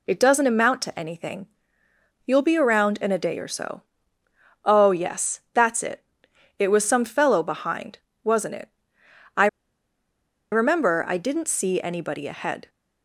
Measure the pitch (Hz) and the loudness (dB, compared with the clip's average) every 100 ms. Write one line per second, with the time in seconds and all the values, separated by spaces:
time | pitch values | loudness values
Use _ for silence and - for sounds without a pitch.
0 | - 185 254 285 269 226 233 254 - - | -4 2 4 4 2 2 2 0 -8 -10
1 | 160 170 160 113 - _ _ _ _ _ | -12 -10 -10 -12 -16 _ _ _ _ _
2 | _ _ - 269 277 330 262 220 208 208 | _ _ 0 2 2 2 2 2 2 0
3 | 202 185 175 - - - - - _ _ | -2 -2 -2 -6 -8 -8 -10 -12 _ _
4 | _ _ _ _ _ _ - 208 202 180 | _ _ _ _ _ _ 4 6 6 4
5 | 175 - - - _ - 233 233 - - | -4 -4 -6 -8 _ 2 2 0 -8 -10
6 | _ _ _ _ _ _ 196 208 208 254 | _ _ _ _ _ _ 2 2 2 0
7 | 233 - - 190 165 151 170 - - - | 0 0 2 2 0 -6 -6 -8 -10 -20
8 | _ _ 214 220 208 - - _ _ _ | _ _ -2 0 -2 -10 -14 _ _ _
9 | _ - - - 208 _ _ _ _ _ | _ -20 -8 0 0 _ _ _ _ _
10 | _ _ _ _ _ 220 240 339 220 165 | _ _ _ _ _ 0 0 2 0 0
11 | - 180 214 302 311 - 185 180 175 175 | -2 -4 -4 -4 -4 -4 -2 -4 -4 -8
12 | 160 147 143 - 175 - - _ _ _ | -8 -10 -10 -8 -8 -8 -14 _ _ _